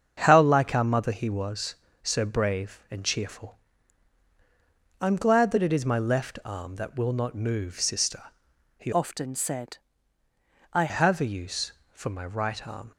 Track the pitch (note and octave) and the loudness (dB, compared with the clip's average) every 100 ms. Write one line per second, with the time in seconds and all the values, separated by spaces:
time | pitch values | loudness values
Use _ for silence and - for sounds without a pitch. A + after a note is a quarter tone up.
0 | _ - - D#3+ D3 C#3 C3+ B2+ A#2 A#2 | _ 0 8 8 10 4 4 0 2 2
1 | A2+ G#2 A2+ G2+ G2 G#2 - - _ _ | 0 -4 -4 -4 -6 -6 -10 -12 _ _
2 | - - G#2 A2+ G#2 F#2+ G2 - _ G2+ | -4 -2 -2 0 0 0 -6 -12 _ -6
3 | G2 - G2+ - - _ _ _ _ _ | -4 -4 -6 -10 -18 _ _ _ _ _
4 | _ _ _ _ _ _ _ _ _ _ | _ _ _ _ _ _ _ _ _ _
5 | F#3 G3 A3+ A3+ A3+ A3 F3+ D#3 B2+ A#2 | 0 2 4 6 4 2 2 2 2 0
6 | A2+ B2+ - - - G2 F2 F#2 G#2+ C3 | 2 0 -2 -14 -12 -10 -10 -10 -8 -4
7 | A#2+ B2 A#2+ G#2 A2+ A2+ F2+ F2+ - - | -2 -2 -4 -2 -2 -2 -4 -4 -4 -2
8 | - - - _ _ _ _ _ B2+ E3+ | -4 -6 -18 _ _ _ _ _ -2 -2
9 | - - C3 C3 - C3 A#2+ - _ _ | -2 -8 -8 -6 -4 -6 -8 -16 _ _
10 | _ _ _ _ _ _ _ F3 E3 - | _ _ _ _ _ _ _ 0 0 2
11 | E3+ F3+ B2+ F#2+ F2+ - - - _ - | 2 2 -2 -4 -8 -8 -8 -12 _ -10
12 | A#2 F#2 F2+ A2 G#2+ G#2+ A2 G#2 A2 | -8 -8 -8 -4 -4 -4 -12 -14 -14